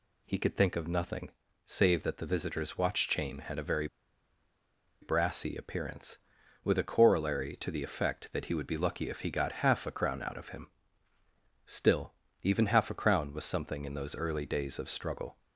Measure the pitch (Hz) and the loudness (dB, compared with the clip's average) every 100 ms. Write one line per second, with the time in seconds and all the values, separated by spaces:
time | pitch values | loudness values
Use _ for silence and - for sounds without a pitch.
0 | _ _ _ 95 101 - 95 87 80 87 | _ _ _ -2 0 2 0 0 -2 -2
1 | 90 - 69 _ _ _ - - 92 85 | -2 -6 -8 _ _ _ -10 4 6 6
2 | 82 - 80 90 87 82 78 - 90 - | 0 -4 -2 0 0 -4 -4 0 0 0
3 | - - 71 71 - 76 76 78 76 _ | 0 -2 -4 -6 -6 -6 -2 -2 -2 _
4 | _ _ _ _ _ _ _ _ _ _ | _ _ _ _ _ _ _ _ _ _
5 | - 80 87 - - - - 85 73 69 | -2 2 2 0 -2 -6 -6 -6 -6 -8
6 | - - _ _ - _ - 95 - - | -10 -12 _ _ -20 _ 0 0 2 6
7 | 113 87 76 69 69 - - 80 67 - | 8 8 2 -2 -4 -6 -4 -4 -6 -2
8 | 82 - - 76 - 82 69 78 87 - | -2 -2 -6 -6 -2 -4 -2 0 0 0
9 | 80 - 85 78 73 - 139 120 - - | -6 -4 -4 0 -2 2 2 2 -2 -2
10 | 80 67 - - - - - _ _ _ | -2 -2 -6 -8 -10 -12 -12 _ _ _
11 | _ _ _ _ _ _ - - 113 80 | _ _ _ _ _ _ -6 4 4 4
12 | - _ _ _ 95 98 104 113 - 104 | -2 _ _ _ 2 4 4 4 2 0
13 | 110 92 71 76 - 87 76 73 71 71 | 2 2 2 -2 0 -2 -2 -4 -4 -4
14 | 71 - 82 78 73 76 69 - 67 - | -4 -2 -2 -2 0 -2 -2 -4 -4 -4
15 | 85 76 - - _ | -4 -4 -6 -10 _